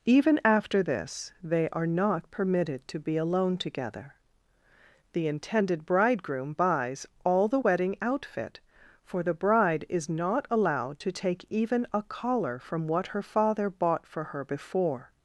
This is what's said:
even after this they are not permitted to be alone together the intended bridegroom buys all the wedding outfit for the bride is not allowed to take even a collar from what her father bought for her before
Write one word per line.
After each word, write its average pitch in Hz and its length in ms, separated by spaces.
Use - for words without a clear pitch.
even 277 400
after 214 360
this 127 520
they 165 280
are 165 140
not 170 460
permitted 180 560
to 165 120
be 156 180
alone 180 400
together 139 580
the 165 160
intended 170 580
bridegroom 180 680
buys 143 520
all 185 240
the 269 100
wedding 185 420
outfit 233 600
for 180 200
the 175 100
bride 190 560
is 170 180
not 175 440
allowed 147 500
to 185 140
take 180 360
even 233 440
a 208 80
collar 208 580
from 165 300
what 170 180
her 202 140
father 214 480
bought 170 360
for 156 200
her 139 180
before 147 680